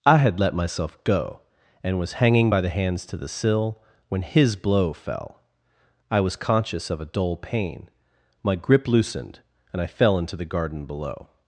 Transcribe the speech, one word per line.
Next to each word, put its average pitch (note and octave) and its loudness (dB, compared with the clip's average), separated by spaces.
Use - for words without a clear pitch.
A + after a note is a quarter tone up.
I D3+ 8
had A2+ 2
let F#2+ 2
myself E2+ -4
go, E2 -2
and F#2 -2
was F2 -4
hanging A#2 4
by G2 2
the F2+ -2
hands F2+ -2
to F2 -10
the - -10
sill, A2 -2
when F#2+ -2
his B2 4
blow G2 0
fell. - -10
I G#2 2
was F#2+ 0
conscious A2 -2
of D#2 -4
a D#2 -6
dull F2 -2
pain, F2 -6
my G2 2
grip C3 2
loosened, G#2+ 0
and F2+ -4
I F2 -2
fell G2+ 2
into E2+ -4
the E2+ -6
garden D#2+ -6
below. D2 -10